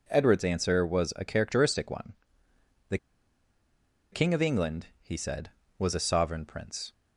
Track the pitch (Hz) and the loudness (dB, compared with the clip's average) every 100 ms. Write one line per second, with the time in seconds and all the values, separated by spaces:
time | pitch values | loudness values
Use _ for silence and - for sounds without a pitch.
0 | _ 143 139 98 90 85 - 90 87 90 | _ 4 6 4 2 0 2 2 2 0
1 | 82 - 95 110 110 120 147 - - - | 0 -4 -2 0 2 2 2 0 -6 -10
2 | - - _ _ _ _ _ _ _ 98 | -12 -20 _ _ _ _ _ _ _ -6
3 | _ _ _ _ _ _ _ _ _ _ | _ _ _ _ _ _ _ _ _ _
4 | _ - 170 165 160 120 80 80 - _ | _ -2 0 2 0 0 -2 -4 -10 _
5 | _ 82 - 64 80 _ _ _ 92 82 | _ -8 -6 -8 -10 _ _ _ -2 -2
6 | - 85 82 80 78 - 69 - - _ | 0 0 0 -4 -10 -14 -14 -14 -14 _
7 | _ | _